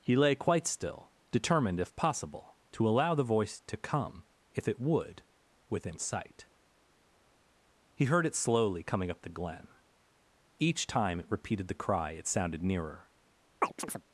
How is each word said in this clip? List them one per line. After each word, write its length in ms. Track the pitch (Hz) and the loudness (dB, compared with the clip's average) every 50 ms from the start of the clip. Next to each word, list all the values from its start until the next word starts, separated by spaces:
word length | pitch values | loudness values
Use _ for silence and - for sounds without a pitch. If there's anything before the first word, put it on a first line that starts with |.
He 140 | _ - 123 | _ 4 4
lay 180 | 131 143 143 139 | 6 6 4 4
quite 320 | 135 - - 170 165 - | 2 2 2 2 2 0
still, 480 | - - - - 82 - - - - _ _ _ _ | -2 -4 -4 -6 -8 -8 -10 -18 -20 _ _ _ _
determined 480 | - 117 - - 175 156 127 98 90 87 | -2 0 2 4 4 4 4 2 2 0
if 160 | 90 - _ | -2 -4 _
possible 600 | - - 160 139 - - 76 71 - - - - _ _ _ | 0 0 0 0 -2 -8 -10 -12 -14 -16 -18 -20 _ _ _
to 160 | - - 110 | -2 2 4
allow 260 | 110 110 123 147 170 170 | 4 4 4 4 2 2
the 100 | 143 135 | 0 2
voice 380 | 117 110 110 107 104 - - _ | 4 4 2 2 0 -4 -14 _
to 100 | - - | -12 -10
come, 500 | - - - - 147 107 - - - - _ _ _ _ _ | -10 -4 -2 -2 -2 -2 -2 -8 -16 -20 _ _ _ _ _
if 160 | _ 131 - | _ -4 -2
it 120 | 113 104 - | -2 -2 0
would, 420 | 123 151 165 110 - - 85 - - _ _ _ _ _ _ _ _ _ | 0 2 2 0 0 -4 -12 -18 -20 _ _ _ _ _ _ _ _ _
within 300 | 113 90 - 92 80 - | -6 -4 -4 -6 -8 -6
sight. 480 | - - - 95 - - - - - _ _ _ _ _ _ _ _ _ _ _ _ _ _ _ _ _ _ _ _ _ _ _ _ _ _ _ _ _ _ | -6 -4 -4 -6 -6 -10 -18 -20 -20 _ _ _ _ _ _ _ _ _ _ _ _ _ _ _ _ _ _ _ _ _ _ _ _ _ _ _ _ _ _
He 120 | - 139 | 0 0
heard 200 | 123 160 175 165 | 4 4 2 2
it 100 | 151 - | 2 0
slowly 480 | - - 123 117 117 113 104 92 85 82 | 0 2 4 4 4 4 2 0 -2 -4
coming 280 | - - 101 92 87 | -2 -2 -2 0 -2
up 100 | 87 - | -4 -8
the 80 | - 85 | -10 -12
glen. 380 | 85 85 90 85 82 82 - - - _ _ _ _ _ _ _ _ _ _ _ _ _ _ _ _ | -8 -8 -8 -8 -8 -12 -16 -20 -20 _ _ _ _ _ _ _ _ _ _ _ _ _ _ _ _
Each 300 | _ 151 165 165 - - | _ 0 0 0 -2 -6
time 320 | - - 123 107 95 85 90 | -2 -2 0 0 0 0 -2
it 120 | - - | -2 -4
repeated 360 | 110 - - - 113 95 95 | -4 -4 -2 -2 -2 -2 -2
the 80 | 87 - | -6 -6
cry 360 | - - - 101 90 80 76 | -4 -2 0 0 0 0 -4
it 160 | 80 80 - | -6 -8 -6
sounded 360 | - - 110 90 82 82 78 85 | -2 0 0 0 0 -2 0 0
nearer. 480 | 95 95 90 80 76 71 - - _ _ _ _ _ _ _ _ _ _ _ - - - - - - - - _ _ | 0 0 0 -2 -6 -10 -14 -20 _ _ _ _ _ _ _ _ _ _ _ -4 -4 -4 -10 -10 -8 -10 -12 _ _